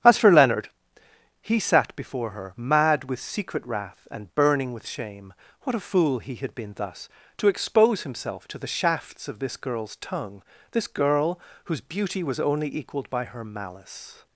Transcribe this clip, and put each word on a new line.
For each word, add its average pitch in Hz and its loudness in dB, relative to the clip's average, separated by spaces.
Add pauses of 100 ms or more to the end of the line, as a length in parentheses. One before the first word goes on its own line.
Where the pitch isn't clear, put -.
As 233 8
for 202 8
Leonard, 123 6 (680)
he 226 0
sat - 4
before 120 -6
her, 95 -10
mad 151 2
with 127 -6
secret - -6
wrath 104 -8
and 104 -12
burning 139 2
with 113 -12
shame. 101 -10 (300)
What 240 -4
a 214 -4
fool 156 2
he 113 -8
had 131 -8
been 104 -10
thus - -8 (300)
to 208 2
expose 220 4
himself 110 -8
to - -10
the 123 -6
shafts - -2
of 117 -10
this 131 -6
girl's 117 -6
tongue, 104 -8 (300)
this 233 -2
girl, 147 0 (260)
whose 156 -4
beauty 190 -4
was 139 -4
only 147 -2
equalled 131 -6
by 123 -2
her 117 -10
malice! 98 -12 (120)